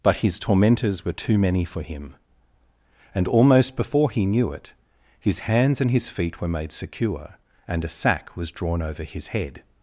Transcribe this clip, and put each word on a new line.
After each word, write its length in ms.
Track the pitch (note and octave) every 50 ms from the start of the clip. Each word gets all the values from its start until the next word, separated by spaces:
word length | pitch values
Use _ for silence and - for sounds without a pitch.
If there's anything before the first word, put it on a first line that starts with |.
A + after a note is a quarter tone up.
| -
But 140 | G2+ F2+
his 220 | - - G2+ F2 -
tormentors 640 | - - G2+ F#2 G2+ A2 A#2+ A#2 - G#2+ G2 F2+ -
were 80 | F2 E2+
too 240 | - - - A2
many 280 | G2+ G2 F#2 F2+ F#2 F2
for 160 | - - E2+
him 340 | C#2+ - D#2 C#2+ C#2+ C#2 C2 _ _ _ _ _ _ _ _ _ _ _ _ _ _ _ _ _ _ _ _
and 140 | F#2+ F2+
almost 480 | F2+ - A2+ B2 C#3 C3 B2+ B2 - -
before 340 | - A#2 - - D3 D3+ C3
he 160 | - A2+ G2
knew 280 | G2 G#2 A#2+ B2 D#2 C#2+
it 200 | C#2 - - _ _ _ _ _ _ _ _ _ _
his 200 | _ G#2 F2+ -
hands 420 | - - A2 A#2 B2+ C#3 C#3 -
and 100 | C3+ B2
his 160 | B2 B2 -
feet 320 | - - - F2 E2+ - -
were 80 | F2
made 240 | E2+ E2+ D#2 D#2 D#2
secure 680 | - - G2 - - - A#2 G#2+ F2 C#2+ D2+ D#2 - _ _ _ _ _ _
and 160 | - F2 E2+ D#2+
a 60 | E2
sack 480 | - - - C3 F2+ D2 - - -
was 140 | - E2+ D#2+
drawn 300 | _ - F2+ E2 E2+ E2+
over 220 | D#2+ D#2 D#2 - D#2+
his 260 | - - E2+ - -
head. 340 | - A2 E2+ C#2 C2+ D#2 _ _ _ _